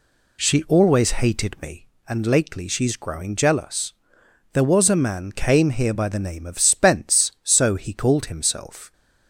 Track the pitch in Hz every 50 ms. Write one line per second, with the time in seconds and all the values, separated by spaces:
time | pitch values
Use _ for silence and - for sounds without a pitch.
0 | _ _ _ _ _ _ _ - - - - 143 - - 160 170 196 185 143 123
1 | 120 - - - 127 120 110 - 107 98 - - - - - - - _ _ _
2 | _ - 117 113 110 113 127 156 156 - - 95 90 90 - - 127 120 113 -
3 | - 90 - 80 87 101 104 - - 147 160 120 - - - - - - _ _
4 | _ _ _ _ _ _ _ _ _ _ _ 135 135 135 170 202 196 - 202 175
5 | 135 113 95 90 90 101 - - - 131 131 151 160 156 120 104 127 113 107 104
6 | 107 104 101 104 95 90 85 82 82 87 87 - - - - _ - 196 139 80
7 | - - - - - - _ _ _ - - - 135 113 98 92 - - 98 -
8 | - 123 143 151 - - 87 78 73 - - - - - - - - - _ _
9 | _ _ _ _ _